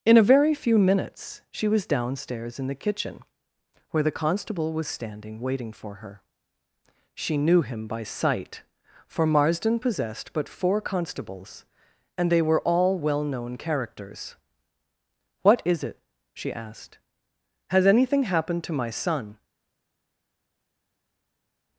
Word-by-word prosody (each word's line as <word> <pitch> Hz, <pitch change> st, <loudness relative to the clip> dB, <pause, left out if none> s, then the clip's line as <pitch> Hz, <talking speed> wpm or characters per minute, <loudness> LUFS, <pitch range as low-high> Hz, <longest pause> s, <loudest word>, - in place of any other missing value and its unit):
In 230 Hz, +1 st, +9 dB
a 225 Hz, -, +10 dB
very 285 Hz, +7 st, +6 dB
few 230 Hz, -6 st, +3 dB
minutes 195 Hz, 0 st, 0 dB
she 215 Hz, -, -2 dB
was 210 Hz, -2 st, +2 dB
downstairs 120 Hz, -1 st, -3 dB
in 135 Hz, -, -4 dB
the 135 Hz, +1 st, -5 dB
kitchen, 210 Hz, 0 st, -3 dB, 0.7 s
where 155 Hz, -, +2 dB
the 155 Hz, 0 st, -1 dB
constable 160 Hz, 0 st, -2 dB
was 160 Hz, -1 st, -3 dB
standing 110 Hz, -2 st, -8 dB
waiting 130 Hz, -2 st, -4 dB
for 105 Hz, -1 st, -12 dB
her. 100 Hz, -1 st, -15 dB, 0.9 s
She 155 Hz, -, -2 dB
knew 170 Hz, +4 st, +5 dB
him 115 Hz, -6 st, -7 dB
by 115 Hz, +1 st, -6 dB
sight, -, -, -3 dB, 0.4 s
for 160 Hz, -, 0 dB
Marsden 165 Hz, +9 st, +3 dB
possessed 210 Hz, -, -4 dB
but 150 Hz, -2 st, -3 dB
four 195 Hz, +3 st, 0 dB
constables, 165 Hz, -, -6 dB, 0.5 s
and 175 Hz, -1 st, +1 dB
they 170 Hz, -1 st, +5 dB
were 160 Hz, 0 st, +3 dB
all 180 Hz, +2 st, +2 dB
well 150 Hz, -3 st, -1 dB
known 125 Hz, -3 st, -5 dB
characters. 120 Hz, -11 st, -6 dB, 1.1 s
"What 210 Hz, +5 st, +6 dB
is 175 Hz, -3 st, +1 dB
it?" -, -, -6 dB, 0.3 s
she -, -, -6 dB
asked; 110 Hz, -1 st, -12 dB, 0.7 s
"has 190 Hz, +1 st, +5 dB
anything 255 Hz, +7 st, +5 dB
happened 170 Hz, -5 st, -1 dB
to 155 Hz, -5 st, -3 dB
my 120 Hz, -2 st, -3 dB
son?" 115 Hz, -, -3 dB
155 Hz, 130 wpm, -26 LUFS, 120-190 Hz, 1.1 s, a